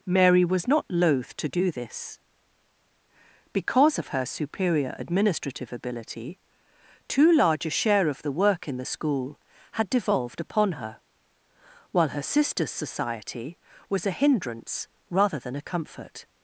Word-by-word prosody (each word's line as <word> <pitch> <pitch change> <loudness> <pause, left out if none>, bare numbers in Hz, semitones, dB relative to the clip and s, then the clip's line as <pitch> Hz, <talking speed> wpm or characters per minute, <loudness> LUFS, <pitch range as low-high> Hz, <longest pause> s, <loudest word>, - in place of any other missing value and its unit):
Mary 180 -1 +6
was 180 0 0
not 295 +4 +3
loath 165 -8 +1
to - - -2
do 180 +4 0
this. 125 -6 -8 1.3
Because 290 +4 +4
of - - -6
her 130 -2 -1
superior 150 0 -1
administrative 170 - -1
ability, 120 - -8 0.7
too 310 +5 +6
large 170 - +4
a - - -1
share 200 +2 +3
of 145 -3 -3
the 145 - -3
work 190 +4 +2
in 135 -3 -4
the 130 - -7
school 140 -1 -3 0.3
had 220 -4 -1
devolved 150 - 0
upon 205 +2 +1
her, 110 -6 -9 0.9
while 165 -4 +3
her 145 - -5
sisters' 290 - +1
society 120 +1 -5 0.3
was 195 -1 -2
a 195 - +1
hindrance 180 - 0 0.2
rather 185 -5 +2
than 125 +2 -7
a 145 - -6
comfort. 170 -1 -8
165 Hz, 140 wpm, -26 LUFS, 135-195 Hz, 1.3 s, Mary